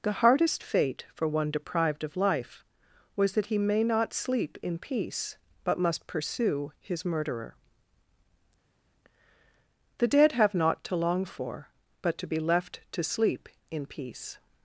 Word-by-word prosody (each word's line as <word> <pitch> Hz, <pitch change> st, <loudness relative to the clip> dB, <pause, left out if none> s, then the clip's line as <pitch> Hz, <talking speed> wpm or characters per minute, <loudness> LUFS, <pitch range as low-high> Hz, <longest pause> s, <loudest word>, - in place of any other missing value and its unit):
The 210 Hz, -, +1 dB
hardest 260 Hz, +10 st, +5 dB
fate 135 Hz, -2 st, 0 dB
for 160 Hz, -, -1 dB
one 155 Hz, 0 st, 0 dB
deprived 155 Hz, 0 st, -1 dB
of 155 Hz, +2 st, -6 dB
life 195 Hz, +1 st, 0 dB, 0.5 s
was 200 Hz, -1 st, +2 dB
that 210 Hz, -1 st, +1 dB
he 215 Hz, -1 st, 0 dB
may 205 Hz, +1 st, +2 dB
not 225 Hz, 0 st, +1 dB
sleep 255 Hz, -, -1 dB
in 170 Hz, -2 st, -3 dB
peace 260 Hz, +6 st, -4 dB, 0.3 s
but -, -, +1 dB
must 170 Hz, -2 st, 0 dB
pursue 150 Hz, -3 st, -1 dB
his 180 Hz, -2 st, -5 dB
murderer. 155 Hz, -9 st, -3 dB, 2.4 s
The 240 Hz, -, +4 dB
dead 295 Hz, +2 st, +7 dB
have 210 Hz, -4 st, +5 dB
naught 165 Hz, -2 st, +2 dB
to 180 Hz, -, -2 dB
long 175 Hz, +2 st, +1 dB
for -, -, -8 dB, 0.3 s
but -, -, 0 dB
to -, -, -6 dB
be 160 Hz, -, -1 dB
left 170 Hz, +3 st, 0 dB
to 170 Hz, -, -2 dB
sleep 220 Hz, +7 st, 0 dB, 0.2 s
in 155 Hz, -4 st, -5 dB
peace." 130 Hz, -5 st, -9 dB
180 Hz, 150 wpm, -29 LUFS, 155-215 Hz, 2.4 s, dead